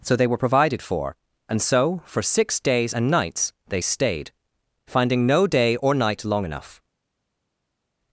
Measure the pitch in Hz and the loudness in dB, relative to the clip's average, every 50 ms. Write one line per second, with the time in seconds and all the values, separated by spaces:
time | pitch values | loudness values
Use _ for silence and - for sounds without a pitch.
0 | - - 127 117 127 120 120 113 - 120 131 135 151 160 131 92 - - 95 80 | 0 0 2 2 2 0 2 0 0 2 4 4 4 2 0 -6 -6 -6 -4 -4
1 | 71 69 - _ _ _ _ _ _ - 113 107 - - 135 123 131 160 185 170 | -4 -6 -10 _ _ _ _ _ _ -4 -4 -4 0 2 2 2 2 2 -2 -6
2 | - - - 220 - - - 220 220 - - - - 139 127 120 117 117 - 117 | -10 -6 -6 -4 -4 -2 0 0 0 -2 -4 -4 0 0 0 0 -2 -2 -2 -2
3 | 117 131 170 165 101 82 - - - - _ _ _ - 101 92 85 - - - | 0 2 2 0 0 -2 -4 -6 -6 -6 _ _ _ -6 -4 -4 -2 -4 -2 -2
4 | 143 117 90 76 69 - _ _ _ _ _ _ _ _ _ _ _ - - 127 | -2 -2 -2 -4 -8 -12 _ _ _ _ _ _ _ _ _ _ _ -4 0 0
5 | 127 123 127 123 120 123 139 170 196 185 156 131 120 117 117 117 - 135 143 135 | 2 2 2 2 2 4 4 2 2 2 2 2 2 2 0 0 0 0 2 2
6 | 117 107 104 - - 107 104 104 98 85 73 67 - - - - _ _ _ _ | 0 0 -2 -2 -2 -2 0 0 -2 -4 -6 -10 -12 -14 -20 -20 _ _ _ _
7 | _ _ _ _ _ _ _ _ _ _ _ _ _ _ _ _ _ _ _ _ | _ _ _ _ _ _ _ _ _ _ _ _ _ _ _ _ _ _ _ _
8 | _ _ | _ _